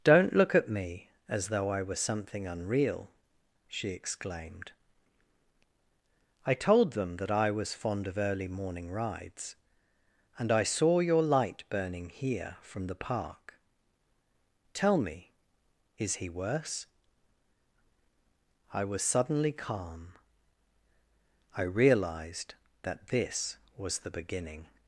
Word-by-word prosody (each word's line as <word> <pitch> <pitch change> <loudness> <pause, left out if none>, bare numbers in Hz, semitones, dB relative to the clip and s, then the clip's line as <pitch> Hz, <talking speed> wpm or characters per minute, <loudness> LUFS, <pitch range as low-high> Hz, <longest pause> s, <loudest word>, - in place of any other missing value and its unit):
"Don't 165 +4 +9
look 195 -2 +6
at - - +7
me 95 -4 -6 0.2
as 100 -2 -2
though 100 -2 0
I 100 -1 -1
were 95 0 -6
something 105 -3 -2
unreal!" 95 +11 -1 0.6
she - - -4
exclaimed. 85 -4 -8 1.7
"I 130 - +3
told 215 - +6
them 90 -5 -3
that 95 +2 -5
I 105 0 +3
was 105 0 -3
fond 100 -3 -3
of 95 - -7
early 100 -2 -1
morning 90 -2 -7
rides, 110 +2 -6 0.8
and 120 -1 0
I 110 -1 +6
saw 160 - +5
your 165 -2 +5
light 135 - +2
burning 90 -3 -4
here 100 -5 -5
from 95 -3 -9
the 95 - -6
park. - - -6 1.2
Tell 200 0 +4
me 90 - -4 0.7
is - - 0
he 95 - -7
worse?" 95 - -4 1.9
I 100 - -1
was 100 -1 -2
suddenly 150 +4 +3
calm. 90 - -9 1.4
I - - -3
realized 90 -5 +3 0.3
that - - -8
this - - -1 0.2
was - - -2
the - - -10
beginning. 80 -2 -9
100 Hz, 120 wpm, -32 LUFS, 90-125 Hz, 1.9 s, Don't